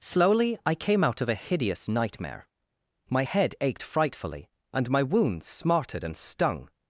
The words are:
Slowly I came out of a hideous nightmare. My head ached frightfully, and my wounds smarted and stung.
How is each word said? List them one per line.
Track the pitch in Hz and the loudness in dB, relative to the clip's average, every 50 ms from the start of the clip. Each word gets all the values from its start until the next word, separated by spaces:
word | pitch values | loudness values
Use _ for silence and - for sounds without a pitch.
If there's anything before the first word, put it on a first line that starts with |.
Slowly | - - - 180 175 190 214 226 233 233 233 - _ | -6 0 2 4 6 6 6 4 2 0 -2 -2 _
I | 156 165 | -2 -2
came | - - - 208 202 170 | 0 0 2 4 4 4
out | 127 113 - | 2 2 0
of | 127 113 | 0 0
a | 110 | 0
hideous | - - - 185 165 131 98 87 - - | -2 -2 -2 0 0 2 0 0 -2 -2
nightmare. | - 110 117 117 107 - - 90 71 57 52 - _ _ _ _ _ _ _ _ _ _ _ _ _ | -2 0 0 0 -2 -4 -6 -8 -8 -8 -12 -16 _ _ _ _ _ _ _ _ _ _ _ _ _
My | 127 131 | 0 0
head | 135 - - 202 180 110 - _ | 0 0 0 0 0 0 0 _
ached | 135 139 - - | -2 -2 -2 -4
frightfully, | - - - 156 156 143 - - - 85 71 73 - _ _ _ _ _ - | -12 -4 0 0 0 0 -2 -6 -8 -8 -8 -10 -14 _ _ _ _ _ -4
and | 135 123 120 | -4 0 2
my | 131 139 | 2 2
wounds | 139 131 170 233 208 127 90 80 - | 2 2 2 2 2 2 0 -4 -6
smarted | - - - - 165 170 165 135 - - 85 85 | -4 -6 -2 0 2 2 2 0 -4 -8 -6 -6
and | 80 80 | -6 -4
stung. | - - - - - 180 147 92 71 64 - _ _ _ | -4 -4 -4 0 0 0 0 0 -4 -10 -16 _ _ _